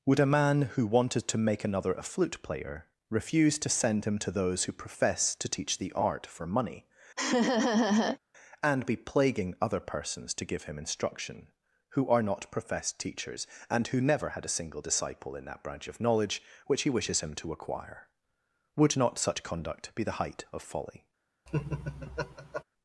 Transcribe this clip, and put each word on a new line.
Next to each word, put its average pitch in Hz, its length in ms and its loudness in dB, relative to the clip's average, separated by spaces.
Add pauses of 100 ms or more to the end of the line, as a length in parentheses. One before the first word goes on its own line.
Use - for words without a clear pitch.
Would 139 160 6
a 147 60 8
man 143 380 6
who 123 240 2
wanted 123 400 4
to - 100 0
make 110 260 2
another 98 300 0
a - 80 -4
flute - 400 -2
player 73 460 -6 (240)
refuse 151 480 4
to - 100 -4
send 107 360 2
him 104 140 2
to - 120 -2
those 92 320 0
who - 80 -2
profess - 640 0
to - 120 -6
teach - 300 -4
the 95 140 -4
art 90 340 0
for - 220 -10
money, 104 400 -2 (1700)
and 139 240 2
be 117 120 0
plaguing 120 640 0
other 101 180 2
persons - 560 -6
to - 100 -6
give 87 200 -6
him 76 120 -8
instruction, - 760 -6 (400)
who 135 180 0
are 120 140 4
not 98 280 -4
professed - 480 -4
teachers - 480 -8 (240)
and 113 180 2
who 131 120 0
never 135 300 2
had 82 140 -8
a - 100 -4
single 76 260 -6
disciple 69 560 -4
in 67 80 -10
that 69 180 -12
branch 71 240 -8
of - 140 -12
knowledge 110 420 2 (220)
which - 180 2
he 147 80 2
wishes 95 300 0
him 76 140 -8
to 80 180 -6
acquire - 540 -8 (680)
would 147 220 6
not 127 220 4
such - 240 0
conduct 78 520 -6
be - 80 -4
the 95 100 -2
height - 400 -4
of 80 100 -8
folly? - 440 -10 (1800)